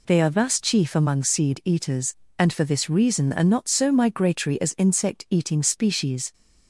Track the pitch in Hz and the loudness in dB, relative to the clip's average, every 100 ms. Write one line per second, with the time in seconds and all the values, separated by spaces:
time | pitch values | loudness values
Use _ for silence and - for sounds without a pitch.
0 | - 175 160 170 254 - - 226 156 160 | 2 2 4 2 0 -2 0 0 2 2
1 | 147 139 131 - 143 135 - 170 - 131 | 0 0 -2 0 0 -2 -2 -2 -2 -4
2 | 135 - - - 175 - 147 143 - 160 | -6 -10 -18 0 0 0 -2 -2 0 0
3 | 240 - 139 165 170 240 - - 269 269 | 0 0 -2 2 2 2 -2 -2 2 2
4 | 233 - 185 165 151 143 - - 190 180 | 2 2 0 0 -4 -2 -4 2 2 2
5 | 202 - - 175 - 151 147 - 214 - | -2 -6 -2 -2 0 -2 -2 0 -2 0
6 | 139 127 - _ _ _ | -4 -4 -8 _ _ _